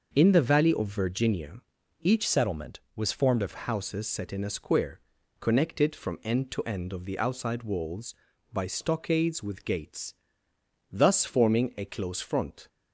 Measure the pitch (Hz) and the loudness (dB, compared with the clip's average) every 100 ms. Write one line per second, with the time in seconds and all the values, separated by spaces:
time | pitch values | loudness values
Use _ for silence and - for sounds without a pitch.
0 | _ 135 185 185 123 147 165 160 104 101 | _ 4 6 6 6 4 4 2 -2 -2
1 | 92 92 117 95 76 - _ _ _ _ | -2 2 0 0 -6 -14 _ _ _ _
2 | 175 220 - 151 107 78 67 - _ - | 2 2 2 0 0 -2 -8 -14 _ -4
3 | 107 - 131 123 95 - - 110 - 98 | -4 2 2 2 0 -6 -4 -4 -4 -6
4 | 110 - 92 98 101 - - 156 73 - | -6 -6 -6 -4 -4 -6 0 0 0 -10
5 | _ _ _ _ - 117 160 - 151 - | _ _ _ _ 2 2 2 0 0 0
6 | - 87 110 123 131 - - 98 90 92 | -8 -6 -2 -2 -2 -6 -4 -4 -4 -6
7 | 90 95 120 127 120 120 110 92 80 92 | -6 -4 -4 -4 -6 -6 -4 -4 -4 -6
8 | 117 - _ _ _ 107 92 - - 160 | -10 -18 _ _ _ -6 -4 -4 -2 -2
9 | - 160 165 160 101 95 - 92 76 - | 0 0 0 -4 -8 -8 -4 -4 -4 -14
10 | - _ _ _ _ _ _ _ _ 98 | -14 _ _ _ _ _ _ _ _ 2
11 | 156 190 - 131 113 113 127 - 98 - | 4 4 0 4 4 4 0 -4 -8 -6
12 | 90 87 - 143 76 - - _ _ | -6 -6 -4 -4 -4 -10 -20 _ _